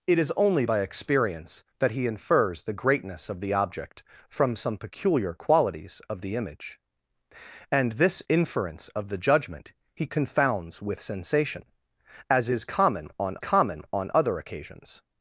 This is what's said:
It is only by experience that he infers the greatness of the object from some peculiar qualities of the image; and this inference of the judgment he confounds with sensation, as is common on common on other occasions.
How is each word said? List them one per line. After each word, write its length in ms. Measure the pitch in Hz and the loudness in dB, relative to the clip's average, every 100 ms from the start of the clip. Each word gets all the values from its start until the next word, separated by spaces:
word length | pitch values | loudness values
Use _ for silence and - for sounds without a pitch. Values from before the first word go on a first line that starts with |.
| - | 2
It 100 | 170 | 2
is 160 | 147 | 2
only 300 | - 202 170 | 2 2 4
by 160 | 113 110 | 2 0
experience 840 | 95 - - 139 110 82 - - _ _ | -2 -6 0 2 2 -2 -12 -18 _ _
that 120 | 127 | 0
he 160 | 117 120 | 2 -2
infers 560 | 107 - 147 104 85 | -4 2 4 4 -2
the 160 | - 104 | -8 0
greatness 500 | 127 139 95 90 - | 2 2 -2 -12 -10
of 120 | 92 | -6
the 120 | 98 | -2
object 480 | 98 95 - 73 - _ - _ | 0 0 -4 -12 -16 _ -20 _
from 260 | - 131 | 0 0
some 220 | 113 127 107 | 2 -4 -6
peculiar 560 | 107 - 196 151 92 | -10 -2 0 2 0
qualities 680 | 82 - 160 110 82 85 - - | -6 4 4 4 -2 -12 -16 -8
of 120 | 101 | -6
the 160 | 95 110 | -4 -4
image; 420 | 95 76 - - _ _ _ _ _ - - - - | -4 -8 -16 -18 _ _ _ _ _ -20 -20 -20 0
and 220 | 139 123 | 0 2
this 320 | 110 180 - - | 2 2 2 0
inference 580 | 160 170 - 90 80 - | 2 2 -2 -4 -8 -8
of 140 | 107 101 | -8 -6
the 80 | 98 | -2
judgment 560 | 135 151 110 80 - _ _ | 4 4 2 -12 -14 _ _
he 140 | - 156 | -8 -4
confounds 760 | 156 135 - 139 104 82 - | -2 0 2 2 0 -6 -8
with 200 | 104 98 | -6 -6
sensation, 640 | - 98 90 151 151 - - _ _ _ _ - - | -6 -6 0 0 0 -6 -14 _ _ _ _ -20 0
as 160 | 131 117 | 0 2
is 140 | 120 | -2
common 460 | - - 190 95 78 - | -2 2 2 2 -8 -6
on 180 | 98 92 | -6 -4
common 460 | - 196 123 80 - | 2 4 4 -2 -4
on 180 | 101 95 | -4 2
other 240 | 156 135 85 | 2 2 -2
occasions. 640 | - 82 - 50 - - _ _ | -6 -12 -12 -16 -16 -18 _ _